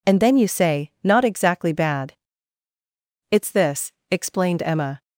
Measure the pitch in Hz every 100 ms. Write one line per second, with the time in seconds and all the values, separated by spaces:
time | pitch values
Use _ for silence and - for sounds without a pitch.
0 | - 190 226 269 202 - 175 143 147 _
1 | 190 220 247 185 185 180 175 156 160 139
2 | 135 _ _ _ _ _ _ _ _ _
3 | _ _ _ 214 - 208 160 143 - _
4 | _ 185 - 196 180 170 - 160 139 139
5 | _